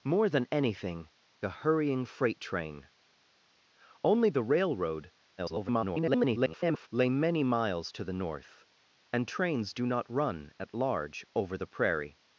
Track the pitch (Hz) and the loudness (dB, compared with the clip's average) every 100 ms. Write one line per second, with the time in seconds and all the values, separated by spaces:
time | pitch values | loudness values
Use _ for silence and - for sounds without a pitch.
0 | 131 185 214 139 123 147 131 101 95 85 | 0 2 4 2 2 2 0 0 -6 -8
1 | 80 _ _ _ 98 - 156 160 151 127 | -12 _ _ _ -6 -2 0 2 2 0
2 | 123 - 123 - - 92 80 73 65 _ | -4 0 0 0 -4 -4 -4 -10 -16 _
3 | _ _ _ _ _ _ _ _ - - | _ _ _ _ _ _ _ _ -20 0
4 | 156 226 220 135 110 156 190 107 85 80 | 4 6 4 2 2 2 2 0 -2 -2
5 | 82 _ _ - 85 110 101 120 98 92 | -8 _ _ -6 -4 -2 0 2 2 0
6 | 165 247 139 113 127 - 170 151 - 117 | 0 2 2 2 0 0 -2 -2 -4 0
7 | 127 131 160 165 131 120 110 87 82 - | 2 2 2 2 2 2 0 -2 -6 -8
8 | 92 92 90 73 - - _ _ _ _ | -6 -4 -4 -6 -12 -20 _ _ _ _
9 | _ 120 123 - 180 135 101 - 123 123 | _ -4 -2 -2 0 0 -2 -2 -2 -2
10 | - 123 147 82 73 - 98 113 131 98 | -2 -2 -2 -4 -10 -12 -8 -2 -2 0
11 | 76 - - 117 95 92 95 - 110 80 | -4 -10 -4 -4 -2 -6 -6 0 0 0
12 | 73 _ _ | -4 _ _